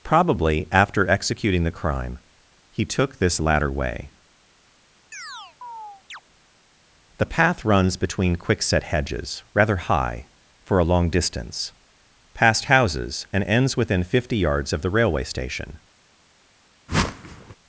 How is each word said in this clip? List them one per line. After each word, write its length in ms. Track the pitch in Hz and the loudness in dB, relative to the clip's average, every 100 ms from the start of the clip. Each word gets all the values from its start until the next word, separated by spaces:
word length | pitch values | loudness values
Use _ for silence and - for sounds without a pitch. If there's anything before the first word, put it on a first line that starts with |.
Probably, 640 | - 156 175 101 80 78 - | 2 2 4 2 2 0 2
after 380 | 95 101 - 92 | 4 4 2 2
executing 540 | 98 - - 110 90 | 2 0 -2 0 2
the 160 | 82 - | 0 -2
crime, 400 | 82 67 62 64 _ _ _ _ _ | -4 -2 -6 -10 _ _ _ _ _
he 160 | - | -6
took 340 | 101 - 131 - | -4 0 -2 0
this 200 | 92 - | 0 2
latter 320 | 78 76 71 | 2 2 0
way. 380 | 69 64 57 - _ _ _ _ _ _ _ _ _ _ 807 698 988 539 _ 494 - 427 784 _ 784 _ _ _ _ _ _ _ _ _ - | -2 -4 -6 -12 _ _ _ _ _ _ _ _ _ _ -18 -16 -18 -20 _ -16 -16 -16 -20 _ -20 _ _ _ _ _ _ _ _ _ -6
The 80 | |
path 400 | - - 165 175 | -4 2 2 2
runs 320 | 107 101 92 92 | 2 4 4 0
between 400 | 90 - 92 85 | -4 0 0 0
quickset 460 | - 87 - 82 | -2 -2 0 -2
hedges, 600 | - 80 69 62 - - _ | 0 -4 -4 -8 -8 -14 _
rather 220 | 101 107 95 | 0 2 0
high, 480 | - 85 62 60 - _ _ _ | 0 0 0 -6 -14 _ _ _
for 180 | - 95 | 0 2
a 60 | |
long 240 | 82 87 87 | 4 4 4
distance, 640 | 85 - - 55 - - _ _ _ _ _ _ | 0 -2 -6 -10 -10 -10 _ _ _ _ _ _
past 320 | - 117 110 | 2 2 2
houses, 600 | - 131 113 73 58 - - | 2 4 4 -2 -6 -10 -4
and 100 | 95 | -4
ends 320 | 101 113 131 127 | 0 2 2 0
within 260 | 113 92 | 0 0
fifty 340 | 90 123 - 117 | 2 0 0 0
yards 360 | 82 71 71 | 2 0 -2
of 80 | 78 | -4
the 100 | 87 | 0
railway 320 | 104 113 73 | 2 2 0
station. 560 | - - 65 - - 73 _ _ _ _ _ _ _ _ _ _ - - - - - - - - | -4 -6 -8 -8 -10 -14 _ _ _ _ _ _ _ _ _ _ -2 0 0 -6 -20 -20 -20 -20